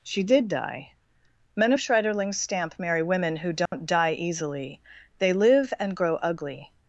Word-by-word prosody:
She 195 - -3
did 260 +5 +4
die - - -6 0.6
men 220 +4 +4
of 275 - +4
Schreiderling's 215 -5 0
stamp 175 -5 -3
marry 170 -3 0
women 170 -2 0
who 170 +2 -4
don't 170 -1 -4
die 165 -1 +2
easily. 155 -6 -6 0.4
They 190 -1 +3
live 255 +7 +5
and 195 -2 -3
grow 170 -3 0
ugly. 160 -5 -6
180 Hz, 155 wpm, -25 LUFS, 165-205 Hz, 0.6 s, live